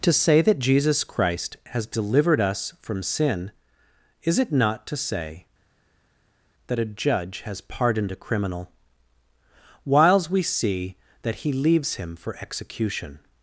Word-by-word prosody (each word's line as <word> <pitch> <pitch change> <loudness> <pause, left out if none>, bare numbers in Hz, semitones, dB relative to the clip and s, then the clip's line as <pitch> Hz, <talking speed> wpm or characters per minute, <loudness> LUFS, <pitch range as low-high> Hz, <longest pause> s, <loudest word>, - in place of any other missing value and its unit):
To 175 - +4
say 155 0 +6
that 215 +4 +4
Jesus 140 +3 +3
Christ 85 -2 -2
has 115 -3 -4
delivered 130 +9 +2
us 100 +7 -1
from 95 -4 -6
sin, 100 -4 -1 0.7
is 165 +6 +2
it 260 - +1
not 110 -5 +1
to 150 - -5
say, 90 - -5 1.2
that 125 -1 -2
a 115 - +1
judge 105 -4 -2
has 100 -4 -8
pardoned 110 -6 -1
a 95 - -8
criminal, 95 -5 -4 1.2
whiles 160 +5 +6
we 190 +1 +2
see 95 - -1 0.2
that 115 -2 -3
he 150 - -3
leaves 150 +2 +2
him 85 -2 -9
for 80 - -9
execution? 100 -10 -6
115 Hz, 140 wpm, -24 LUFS, 95-150 Hz, 1.2 s, say